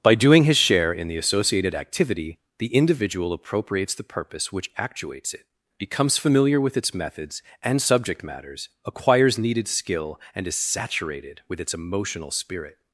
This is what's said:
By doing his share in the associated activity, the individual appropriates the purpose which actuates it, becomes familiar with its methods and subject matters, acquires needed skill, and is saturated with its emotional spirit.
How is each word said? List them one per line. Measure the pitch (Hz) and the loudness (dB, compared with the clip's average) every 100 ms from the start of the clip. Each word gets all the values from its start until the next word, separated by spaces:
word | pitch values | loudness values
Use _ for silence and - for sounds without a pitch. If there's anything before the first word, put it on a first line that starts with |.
By | 110 | 6
doing | 113 135 165 | 6 8 8
his | 151 147 | 8 4
share | - 92 82 | 4 4 2
in | 85 85 | -2 -4
the | 82 | -4
associated | - 98 104 98 92 | -2 0 0 0 0
activity, | 78 69 - 139 85 80 78 _ _ | -4 -8 -2 -2 -2 -6 -12 _ _
the | 117 | 0
individual | 123 165 151 101 95 87 | 2 4 2 -2 -2 -4
appropriates | 85 - 104 - 95 98 | -4 -4 -4 -2 -4 -4
the | - | -6
purpose | - - 85 - - | -8 -8 -8 -8 -6
which | 95 - | -6 -6
actuates | - 110 - 76 67 - | -8 -8 -8 -12 -10 -10
it, | - _ _ _ _ | -12 _ _ _ _
becomes | 101 - 139 - | -8 0 0 2
familiar | 156 139 139 143 | 4 4 4 2
with | 135 | 0
its | 127 - | -2 -4
methods | 92 78 - 78 - _ - | -6 -8 -8 -12 -12 _ -8
and | 120 135 | -2 0
subject | - 127 101 85 | 2 2 2 -8
matters, | 78 69 71 69 - _ | -8 -12 -14 -14 -16 _
acquires | - - - 127 131 117 | -14 -2 4 6 4 4
needed | 117 117 107 | 0 -2 -2
skill, | - - 87 78 76 - | -6 -4 -4 -4 -10 -12
and | - 90 | -8 -6
is | |
saturated | - - - 113 - 80 71 69 - _ | -4 -4 -4 -4 -6 -6 -8 -12 -18 _
with | 90 | -8
its | - | -8
emotional | 87 85 98 104 85 73 | -8 -6 -4 -4 -8 -8
spirit. | - - 92 76 _ _ | -8 -8 -12 -12 _ _